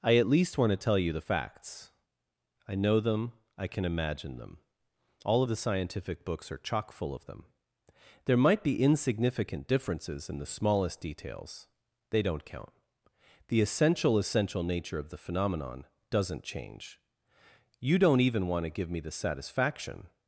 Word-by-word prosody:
"I 115 0 +7
at 120 - +6
least 160 +6 +4
want 120 -5 +5
to 95 - +2
tell 100 +2 +2
you 85 -3 +1
the 80 - -5
facts." - - -5 0.8
"I - - -6
know 105 +2 +4
them, 115 +1 -1 0.2
I 95 - -4
can 95 0 -4
imagine 75 -6 -3
them; - - -15 0.7
all 115 +5 +4
of 130 - +2
the 115 - -1
scientific 95 -1 -3
books - - -7
are - - -8
chock - - -4
full - - -6
of - - -11
them. - - -15 0.8
There 130 - +4
might 155 - +6
be 135 -4 +1
insignificant 130 -4 +2
differences 90 - -2
in 70 - -7
the 70 - -8
smallest 100 -5 +1
details... 80 -4 -10 0.4
they 110 - +3
don't 85 -8 -3
count. - - -14 0.7
The 115 - +3
essential 150 +2 +4
essential 100 -3 +1
nature 85 -3 -3
of 75 +1 -8
the - - -13
phenomenon 80 -9 -3 0.2
doesn't - - -1
change." - - -11 0.8
"You 140 +9 +3
don't 170 -9 +7
even 115 -8 +3
want 85 -1 -1
to 80 0 -7
give 90 -3 -4
me 85 - -4
the 80 -1 -9
satisfaction - - -2
100 Hz, 165 wpm, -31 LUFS, 85-125 Hz, 0.8 s, I